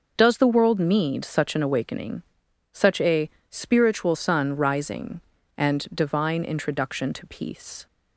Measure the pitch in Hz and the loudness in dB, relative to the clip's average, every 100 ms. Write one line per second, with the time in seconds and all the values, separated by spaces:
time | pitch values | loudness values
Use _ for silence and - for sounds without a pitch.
0 | _ - 226 - 254 233 226 208 170 208 | _ 4 4 6 4 6 4 2 2 2
1 | 151 131 - - 147 156 143 131 113 - | 2 -4 -4 -2 0 -2 0 -2 -2 -8
2 | 87 - _ _ _ _ _ - 196 - | -8 -10 _ _ _ _ _ 2 2 4
3 | 170 160 151 _ _ - - 240 233 214 | 0 0 -2 _ _ -18 0 4 4 2
4 | 175 160 - 160 139 143 139 139 147 - | -2 -2 0 0 0 0 0 0 -4 -8
5 | - 170 _ _ _ - 147 143 - - | -10 -14 _ _ _ -2 0 0 -4 -4
6 | 147 147 156 165 - 151 - 139 135 - | -2 0 -2 -2 -4 -4 -4 -4 -4 -4
7 | 135 - - - - - - - - _ | -6 -6 -14 -10 -10 -10 -16 -18 -20 _
8 | _ | _